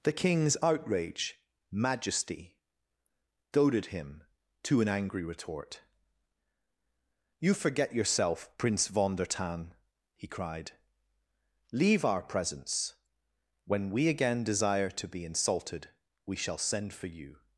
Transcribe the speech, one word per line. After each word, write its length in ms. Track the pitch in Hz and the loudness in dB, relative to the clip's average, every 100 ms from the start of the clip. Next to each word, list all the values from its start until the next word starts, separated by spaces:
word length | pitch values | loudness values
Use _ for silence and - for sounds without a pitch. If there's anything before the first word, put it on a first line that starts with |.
The 100 | - | 0
king's 440 | 147 185 170 151 - | 2 2 4 4 4
outrage 800 | 165 156 - 95 82 - - - _ _ _ | 2 2 2 -2 -2 -6 -8 -8 _ _ _
majesty 880 | 98 127 123 98 - - 82 87 _ _ _ _ _ _ _ _ _ _ | 0 0 0 -2 -2 -4 -8 -10 _ _ _ _ _ _ _ _ _ _
goaded 360 | 147 143 117 - | 4 6 4 0
him 360 | 90 73 73 _ _ _ _ | -8 -8 -14 _ _ _ _
to 180 | - 135 | 2 4
an 60 | 107 | 4
angry 380 | 101 98 95 | 2 -2 -4
retort. 560 | 85 85 - 76 - - _ _ _ _ _ _ _ _ _ _ _ _ _ _ _ _ | -6 -8 -8 -10 -10 -16 _ _ _ _ _ _ _ _ _ _ _ _ _ _ _ _
"You 120 | 170 | 0
forget 400 | 196 160 139 139 | 2 2 2 0
yourself, 640 | 120 107 - 92 85 - - | 2 2 2 2 0 -6 -2
Prince 300 | 120 104 - | 0 2 2
von 300 | 101 98 92 | 2 2 2
der 80 | |
Tann," 500 | 90 - 90 85 85 - _ _ _ | -2 -2 -4 -4 -10 -16 _ _ _
he 140 | _ - | _ -12
cried. 420 | - 87 80 76 _ _ _ _ _ _ _ _ _ _ | -6 -6 -6 -12 _ _ _ _ _ _ _ _ _ _
"Leave 320 | 120 190 214 | 2 4 4
our 180 | 143 95 | 4 0
presence. 720 | - 98 85 71 - - - - _ _ _ _ _ _ | 0 -2 -2 -6 -6 -6 -6 -10 _ _ _ _ _ _
When 260 | - 101 98 | -2 -2 0
we 160 | 107 160 | 2 2
again 380 | 147 127 120 | 2 0 2
desire 440 | 110 101 104 101 98 | 0 2 2 2 0
to 180 | - 90 | -4 -8
be 160 | 92 | -8
insulted 640 | 82 82 - 90 - 82 - _ _ _ | -6 -2 0 0 -2 -12 -12 _ _ _
we 120 | - 95 | -8 -6
shall 200 | - 82 | -4 -4
send 360 | - 104 101 | -4 -4 -6
for 140 | - 95 | -8 -12
you." 340 | 82 69 73 _ | -10 -16 -18 _